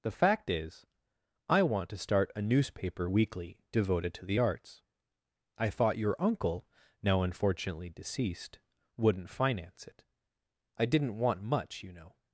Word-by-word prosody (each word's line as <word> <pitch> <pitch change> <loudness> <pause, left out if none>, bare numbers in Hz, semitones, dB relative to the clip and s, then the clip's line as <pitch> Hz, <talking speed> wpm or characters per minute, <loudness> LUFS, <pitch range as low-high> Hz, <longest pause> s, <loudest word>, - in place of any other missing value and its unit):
The 110 - -2
fact 205 - +3
is, 80 -1 -4 0.6
I - - +6
want 95 -4 0
to 105 - -9
start 95 +1 +1
a 105 - -4
newspaper 105 -7 0
weekly 90 -3 0
devoted 90 -6 +1
to 90 - -13
the 100 +5 +1
arts. 115 -8 -1 0.7
I 110 -2 0
thought 110 +3 +2
your 105 -2 0
uncle 190 - 0 0.3
now, 95 -2 +3
unfortunately, 90 -1 -2
deceased 90 +3 -6 0.4
wouldn't 100 -6 +2
finance 105 -9 -2
it. - - -21 0.7
I 115 - +3
didn't 125 -4 +1
want 115 -6 +1
much, 135 +2 -3
you 95 -2 -14
know." 85 -2 -20
100 Hz, 145 wpm, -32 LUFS, 90-115 Hz, 0.7 s, I